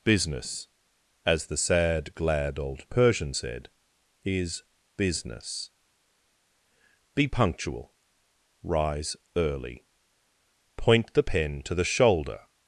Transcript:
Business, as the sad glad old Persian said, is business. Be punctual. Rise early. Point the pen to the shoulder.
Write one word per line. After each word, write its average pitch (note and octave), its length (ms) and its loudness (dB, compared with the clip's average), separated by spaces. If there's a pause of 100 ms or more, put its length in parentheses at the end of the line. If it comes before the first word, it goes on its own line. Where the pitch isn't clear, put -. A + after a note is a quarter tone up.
Business, D#2+ 640 0 (600)
as E2 180 2
the D2+ 120 -6
sad E2 580 0
glad D2 420 0
old C#2 320 -8
Persian A2+ 460 2
said, B1 360 -10 (540)
is F#2 400 -4 (320)
business. D#2 760 -6 (1500)
Be C#3+ 100 4
punctual. E2 720 -2 (680)
Rise D#2 540 -2 (200)
early. C#2 500 -2 (920)
Point A#2 380 4
the D3 80 6
pen D2 460 -2
to F2 100 -4
the F2 80 2
shoulder. E2+ 560 2 (280)